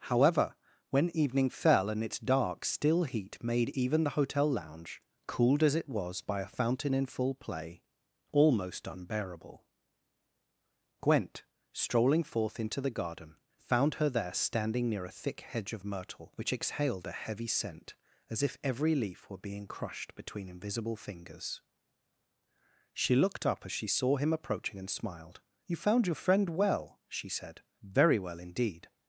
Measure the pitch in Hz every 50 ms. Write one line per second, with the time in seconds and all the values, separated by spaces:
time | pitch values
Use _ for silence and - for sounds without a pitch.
0 | - - 123 120 135 160 170 160 107 85 - _ _ _ _ _ _ _ - 139
1 | 160 175 - 160 151 127 123 135 135 123 - - - 165 135 98 95 104 107 107
2 | 113 107 - - 120 117 131 135 117 90 90 - - - - - - 151 165 175
3 | 175 131 - 110 95 95 - - - 117 120 120 120 110 - 131 123 127 147 160
4 | 160 143 - 151 143 - - 143 147 151 135 98 80 80 78 82 82 - - -
5 | _ _ _ _ _ - - - 120 123 139 143 156 147 135 165 - - 123 104
6 | 90 90 90 - - - 101 98 95 - - - 117 117 131 - - 143 135 135
7 | 135 - - - 127 131 135 _ - - 92 80 78 82 87 - _ _ _ _
8 | _ _ _ _ _ _ - 143 151 156 127 104 92 92 - - - 90 82 92
9 | 90 87 107 107 101 92 90 82 - - - - _ _ _ _ _ _ _ _
10 | _ _ _ _ _ _ _ _ _ _ _ _ _ _ _ _ _ _ _ _
11 | - 143 156 131 92 - _ - - _ _ _ _ _ _ - - - - 117
12 | 117 135 147 165 160 - - 117 110 107 - - 113 107 - 143 127 135 113 -
13 | 92 85 85 - 82 78 76 _ _ _ _ _ _ - 127 120 135 151 - -
14 | 156 147 120 117 92 90 - - - - - 113 107 110 110 123 120 120 110 98
15 | 90 90 - - - 139 123 - - - - 117 101 - 117 101 98 104 101 95
16 | 92 - - - 85 - _ - 110 - 131 117 - - - - 147 139 104 92
17 | 85 87 85 - - - 107 98 117 113 - - - 98 80 80 - - - _
18 | _ _ _ _ _ _ 117 - 143 135 - - - 139 120 120 147 160 160 143
19 | 113 95 87 - - - 98 95 - 101 101 101 101 101 - - - 98 - -
20 | - - - - - - - 104 98 92 90 90 92 104 98 117 107 113 113 -
21 | - - 95 85 85 82 82 87 - - - - _ _ _ _ _ _ _ _
22 | _ _ _ _ _ _ _ _ _ _ _ _ _ _ _ _ _ _ _ -
23 | - - 127 127 165 196 - - - 139 98 - - 98 - - 113 101 - -
24 | 131 127 143 131 143 156 160 156 - - 107 92 - - - 98 95 95 - -
25 | - 101 87 80 80 82 - - _ _ _ _ _ - 170 - - 202 226 254
26 | 214 180 160 - - - 190 202 202 175 160 165 202 202 139 85 76 78 - _
27 | _ _ - - - 98 - - 90 82 82 - _ _ _ _ 113 98 95 127
28 | 151 170 135 104 92 90 85 85 90 90 87 - 123 107 82 82 - - _ _
29 | _